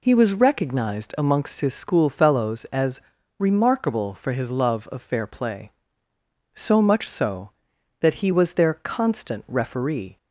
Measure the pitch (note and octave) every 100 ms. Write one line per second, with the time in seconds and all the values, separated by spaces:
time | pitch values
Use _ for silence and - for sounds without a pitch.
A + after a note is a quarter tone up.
0 | B3 A#3+ A3 G3 B3+ D4 C#3 B2+ A2+ G#2
1 | G#2+ - C#3+ C#3+ C3+ - C#3+ - - F3
2 | D3+ - D#3 C3+ G#2+ A2+ - C3+ C3+ B2+
3 | _ _ _ _ G3 G3+ A#3+ C4 D3 A2+
4 | G2+ F#2+ - B2+ A#2+ B2+ B2 A2+ - B2+
5 | _ A#2+ G#2 - A#2+ G2+ G#2 _ _ _
6 | _ _ _ _ _ - - A3 G#3 G#3+
7 | - - A#2 F#2 G2 _ _ _ _ _
8 | D#3+ - G3 F3+ F3 - E3 D3+ - -
9 | A3+ G#3+ - A2 - B2 A2+ B2+ C3+ D3
10 | F#2+ - _